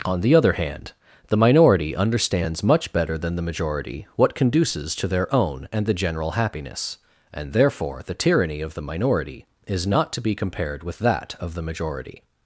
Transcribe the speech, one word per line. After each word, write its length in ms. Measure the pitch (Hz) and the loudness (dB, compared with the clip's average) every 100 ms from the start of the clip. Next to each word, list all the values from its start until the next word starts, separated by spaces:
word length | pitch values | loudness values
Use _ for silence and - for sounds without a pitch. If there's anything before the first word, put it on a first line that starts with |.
On 160 | - 92 | -2 0
the 120 | 107 | 6
other 200 | 160 117 | 6 6
hand, 400 | 85 78 - - _ _ _ _ | 2 -4 -6 -14 _ _ _ _
the 80 | 107 | 4
minority 580 | 113 147 160 92 76 | 6 8 8 6 2
understands 680 | 73 104 113 - 90 82 80 | 0 0 0 0 0 0 0
much 280 | 104 165 - | 2 2 2
better 260 | 85 82 80 | -2 -2 -2
than 180 | 85 | -2
the 60 | 85 | -2
majority 680 | 85 80 80 73 69 67 - | -4 -4 -4 -4 -6 -12 -10
what 200 | - 127 | 0 0
conduces 600 | - 127 147 165 - 78 | 2 2 2 0 -2 -8
to 120 | - 90 | -4 -2
their 260 | 92 90 | 0 0
own 340 | 135 87 67 71 | 0 0 -4 -6
and 140 | 110 | -2
the 80 | 104 | -2
general 380 | 92 92 80 80 | 0 -2 -2 -4
happiness, 680 | 117 110 80 67 - - - _ _ _ | -2 -2 -4 -10 -10 -10 -12 _ _ _
and 200 | - 73 | -10 -2
therefore 480 | 82 139 - 73 65 | 2 2 2 -8 -8
the 80 | - | -10
tyranny 480 | 90 165 165 85 76 | -2 2 2 0 -4
of 120 | 78 | -8
the 80 | 85 | -8
minority 640 | 71 82 127 95 73 64 _ _ - | -8 -2 0 0 -2 -12 _ _ -6
is 200 | 95 90 | -2 0
not 240 | 123 156 | 0 0
to 80 | - | -4
be 140 | 113 | -4
compared 480 | 104 98 - 78 73 | -2 -4 -4 -6 -6
with 160 | 85 - | -10 -2
that 360 | 120 85 - - | 0 0 -6 -10
of 140 | 87 | -8
the 80 | 82 | -6
majority. 640 | 80 82 80 71 - - _ _ | -6 -6 -6 -6 -10 -18 _ _